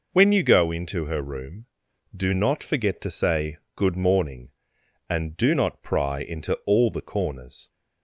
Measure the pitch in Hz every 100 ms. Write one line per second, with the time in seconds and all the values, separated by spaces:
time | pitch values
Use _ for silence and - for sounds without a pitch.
0 | _ 180 196 202 123 101 85 82 85 90
1 | 78 78 71 67 65 95 117 _ _ _
2 | _ 90 95 95 107 151 - 143 104 -
3 | 98 - 92 80 78 78 _ - 98 85
4 | 92 95 78 65 62 _ _ _ _ _
5 | _ 85 80 78 127 160 98 - - 85
6 | 69 69 - 82 85 85 - 104 120 82
7 | - 104 87 67 64 - - _ _ _